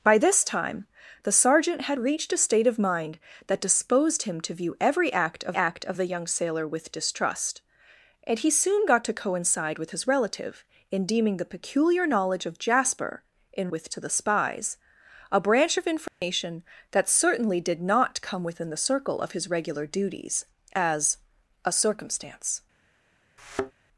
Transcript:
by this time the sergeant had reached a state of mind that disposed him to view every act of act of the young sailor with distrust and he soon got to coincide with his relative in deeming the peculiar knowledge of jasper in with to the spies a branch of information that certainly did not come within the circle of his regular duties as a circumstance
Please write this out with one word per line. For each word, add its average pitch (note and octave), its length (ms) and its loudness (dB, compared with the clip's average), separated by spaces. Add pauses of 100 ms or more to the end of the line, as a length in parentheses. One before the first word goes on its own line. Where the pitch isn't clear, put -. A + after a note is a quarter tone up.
by G#3+ 140 8
this F4 260 4
time - 440 -4 (360)
the G#3 80 0
sergeant D4 500 4
had C#4+ 180 -2
reached C#4 360 -2
a F4 40 0
state A3+ 320 4
of A3+ 100 0
mind E3 400 -2 (300)
that G3 120 0
disposed C#4+ 640 2
him E3+ 200 -6
to F3 120 -8
view E3+ 240 -6
every C#4+ 340 2
act E3+ 300 -2
of - 140 4
act E3+ 280 0
of F3+ 140 -6
the F#3 100 0
young F3 200 -4
sailor D#3+ 400 -2
with D#3+ 260 -8
distrust - 680 -4 (640)
and A3 140 -2
he D#4 120 2
soon G4+ 360 2
got A#3+ 180 4
to A3 80 -4
coincide F3 680 -2
with D#3+ 120 -8
his - 160 -6
relative - 560 -2 (300)
in F#3+ 120 0
deeming G#3 340 2
the F3 160 -6
peculiar E4+ 520 2
knowledge F#3+ 400 0
of E3 120 -8
jasper - 680 0 (280)
in F#3 160 -4
with E3 260 -6
to - 100 -10
the - 100 -8
spies - 680 -2 (540)
a G3 80 4
branch A#3+ 380 4
of F4+ 100 -2
information F3+ 760 -6 (300)
that F#3+ 180 2
certainly A#3 500 2
did E3+ 220 -2
not G#3 400 0
come F3+ 220 -6
within E3+ 260 -6
the D3+ 60 -8
circle C4+ 440 -2
of - 120 -6
his E3 180 -6
regular D#3+ 380 -4
duties - 580 -4 (300)
as D#3+ 420 0 (460)
a F3+ 80 0
circumstance - 880 -4 (1400)